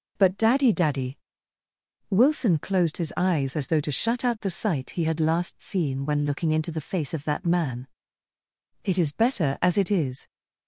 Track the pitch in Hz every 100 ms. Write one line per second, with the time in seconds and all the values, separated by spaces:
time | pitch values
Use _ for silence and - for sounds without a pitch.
0 | _ _ 190 190 220 269 262 175 156 135
1 | 127 135 _ _ _ _ _ _ _ _
2 | _ 190 277 302 - 160 - 190 170 -
3 | 165 - 185 160 135 156 131 156 147 -
4 | - 240 247 226 196 - 208 143 127 -
5 | 160 160 156 170 175 - - 190 151 131
6 | 139 147 147 139 160 156 156 160 - 180
7 | 147 156 156 143 170 175 147 120 131 _
8 | _ _ _ _ _ _ _ _ - 180
9 | 151 - 240 - 147 - 180 185 185 202
10 | 135 127 - _ _ _